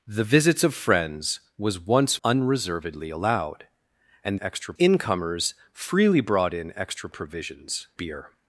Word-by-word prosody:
The 110 +1 -2
visits 155 +8 +5
of 170 -4 +4
friends 80 -8 0 0.2
was 105 -2 -2
once 130 +9 +2
unreservedly 90 - -1
allowed, 80 - -2 0.6
and 100 -1 -3
extra - - -7
incomers 90 - +2 0.2
freely 195 -4 +3
brought 95 -7 +1
in 85 -1 -8
extra - - -7
provisions - - -8
beer. - - -10
105 Hz, 120 wpm, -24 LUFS, 85-135 Hz, 0.6 s, visits